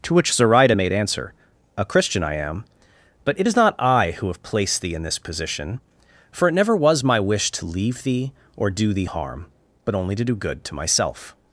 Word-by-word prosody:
To -, -, -2 dB
which 175 Hz, -1 st, +4 dB
Zoraida 120 Hz, 0 st, +6 dB
made 95 Hz, -3 st, +1 dB
answer, 100 Hz, 0 st, -2 dB, 0.4 s
"A -, -, -2 dB
Christian -, -, +1 dB
I 75 Hz, -1 st, -3 dB
am, 75 Hz, +8 st, -6 dB, 0.6 s
but 140 Hz, +5 st, -1 dB
it 195 Hz, -, +2 dB
is 235 Hz, -, +1 dB
not 220 Hz, -4 st, +6 dB
I 125 Hz, -9 st, +3 dB
who 95 Hz, -, -6 dB
have 90 Hz, -, -8 dB
placed 100 Hz, -4 st, -1 dB
thee 90 Hz, -2 st, -5 dB
in 80 Hz, -, -8 dB
this 80 Hz, -, -3 dB
position, -, -, -7 dB, 0.5 s
for 180 Hz, -, +1 dB
it 175 Hz, -, +2 dB
never 210 Hz, +5 st, +3 dB
was 155 Hz, -4 st, +4 dB
my 125 Hz, -4 st, +3 dB
wish 105 Hz, +1 st, 0 dB
to -, -, -5 dB
leave 100 Hz, +9 st, -4 dB
thee 130 Hz, 0 st, -3 dB, 0.2 s
or 100 Hz, -, -2 dB
do 105 Hz, +2 st, 0 dB
thee 95 Hz, -1 st, -2 dB
harm, 90 Hz, -, -7 dB, 0.4 s
but -, -, -3 dB
only 95 Hz, +1 st, -3 dB
to 120 Hz, -, -2 dB
do 125 Hz, -1 st, -1 dB
good 100 Hz, -, -7 dB
to -, -, -9 dB
myself." -, -, -1 dB
110 Hz, 215 wpm, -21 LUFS, 95-135 Hz, 0.6 s, Zoraida